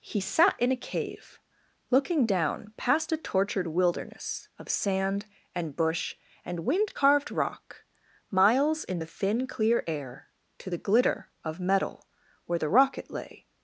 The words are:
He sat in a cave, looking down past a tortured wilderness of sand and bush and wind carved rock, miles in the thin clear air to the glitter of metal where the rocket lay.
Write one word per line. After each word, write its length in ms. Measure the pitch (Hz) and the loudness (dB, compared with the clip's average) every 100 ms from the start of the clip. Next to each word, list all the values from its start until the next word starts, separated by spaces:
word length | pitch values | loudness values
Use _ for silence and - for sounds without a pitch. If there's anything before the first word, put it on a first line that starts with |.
He 160 | - 208 | -4 -4
sat 360 | - - 330 - | -2 2 2 2
in 140 | 247 | -2
a 40 | |
cave, 640 | 254 - 180 - - - - _ _ _ _ _ | -2 -2 -4 -4 -8 -16 -20 _ _ _ _ _
looking 340 | 262 277 330 | 2 2 0
down 480 | 226 185 151 76 - | 2 2 2 -2 -8
past 360 | - - 311 - | -6 0 0 0
a 60 | 311 | -4
tortured 500 | - 190 196 202 165 | 0 0 0 -2 -2
wilderness 840 | 160 180 - - - - - - - | 2 2 0 -8 -10 -10 -10 -12 -16
of 100 | 185 | -6
sand 600 | - 202 190 190 196 - _ _ | -2 -2 0 -2 -4 -6 _ _
and 220 | 180 165 | -6 -6
bush 400 | - 160 165 - - _ _ | 0 0 0 -8 -12 _ _
and 180 | - 175 | -8 -4
wind 340 | 170 370 427 | 0 0 -2
carved 380 | - 277 285 - | 2 2 2 0
rock, 520 | 170 139 - _ - _ _ _ _ _ | -2 -2 -4 _ -20 _ _ _ _ _
miles 540 | 185 202 254 294 311 | 4 4 4 2 0
in 160 | - 175 | -2 -4
the 80 | 160 | -4
thin 400 | - 196 226 262 | -2 0 0 -2
clear 360 | - 220 233 - | 0 2 2 0
air 420 | 151 131 135 _ _ _ _ | -4 -6 -12 _ _ _ _
to 120 | - | -6
the 80 | 175 | -4
glitter 520 | - 220 214 - - _ | 2 4 4 -2 -10 _
of 160 | 160 170 | -8 -4
metal 460 | 180 196 - - _ _ _ _ | 2 2 0 -6 _ _ _ _
where 140 | - 170 | -4 -2
the 100 | 156 | 2
rocket 400 | 202 262 - - | 4 4 0 -8
lay. 380 | 156 - - _ _ | -8 -8 -16 _ _